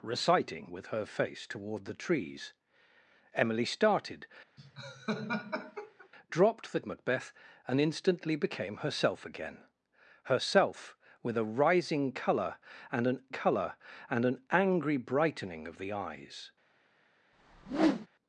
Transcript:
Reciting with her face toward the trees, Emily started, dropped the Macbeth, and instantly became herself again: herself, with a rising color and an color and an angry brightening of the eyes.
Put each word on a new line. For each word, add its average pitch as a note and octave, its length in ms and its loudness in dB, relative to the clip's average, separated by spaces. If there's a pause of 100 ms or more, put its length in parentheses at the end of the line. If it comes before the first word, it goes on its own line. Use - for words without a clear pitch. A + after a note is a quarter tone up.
Reciting A2+ 680 0
with F2+ 160 -10
her G#2+ 180 -2
face - 400 -2
toward G#2 400 -8
the A2 80 -8
trees, E2 600 -4 (800)
Emily A#2 300 2
started, F3 640 0 (2000)
dropped G#3 420 2
the - 120 0
Macbeth, - 480 -4 (340)
and C3 140 2
instantly D#3+ 560 0
became G#2+ 420 -4
herself A#2+ 460 0
again: D#2 380 -10 (640)
herself, - 720 2 (240)
with A#2 160 0
a A2 80 2
rising C#3+ 680 2
color G#2+ 460 0 (340)
and A#2+ 140 2
an B2+ 240 0
color G#2 460 0 (340)
and A#2+ 140 2
an B2+ 260 0
angry F3 460 4
brightening A2+ 720 -2
of E2 100 -14
the G2 140 -6
eyes. D#2 580 -10 (1800)